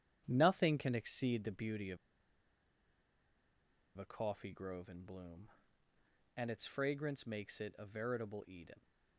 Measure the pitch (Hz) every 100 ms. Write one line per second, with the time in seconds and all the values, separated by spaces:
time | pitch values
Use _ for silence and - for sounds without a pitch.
0 | _ _ - 127 165 - 170 147 135 120
1 | - - 127 120 104 95 110 107 98 90
2 | _ _ _ _ _ _ _ _ _ _
3 | _ _ _ _ _ _ _ _ _ 98
4 | 98 - 107 101 101 90 95 90 90 87
5 | 92 95 90 85 104 - _ _ _ _
6 | _ _ _ - 120 113 - - 139 143
7 | 147 139 - 107 101 - 107 - 101 107
8 | 117 120 107 104 - 92 78 - _ _
9 | _